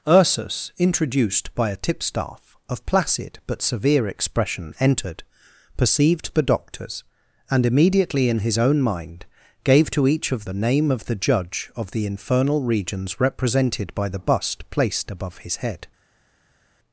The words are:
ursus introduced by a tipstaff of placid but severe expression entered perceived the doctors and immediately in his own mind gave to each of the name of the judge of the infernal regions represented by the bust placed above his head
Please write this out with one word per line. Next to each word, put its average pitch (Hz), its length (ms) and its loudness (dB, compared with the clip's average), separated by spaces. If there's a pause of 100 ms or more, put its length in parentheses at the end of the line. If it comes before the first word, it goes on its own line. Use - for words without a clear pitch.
ursus 156 720 2
introduced 139 720 0
by 113 160 0
a 101 60 -4
tipstaff - 800 -6 (100)
of - 200 -6
placid - 580 0
but 120 160 -4
severe 120 460 2
expression 92 720 -4
entered 127 420 0 (560)
perceived 151 560 2
the 156 80 4
doctors - 640 -4 (480)
and 127 160 4
immediately 147 600 2
in 113 120 0
his 110 180 -2
own 139 240 2
mind 85 460 -4 (360)
gave 143 280 4
to 135 160 2
each 156 240 0
of 110 160 -4
the 95 80 -6
name 131 380 0
of 123 160 -2
the 117 80 -2
judge 98 600 -2
of 107 180 -8
the 107 120 -2
infernal 131 560 0
regions 101 580 -2
represented 127 760 0
by 101 160 -2
the 95 80 -6
bust - 500 -2
placed - 420 -2
above 92 280 -10
his - 180 -8
head 110 300 -8 (1080)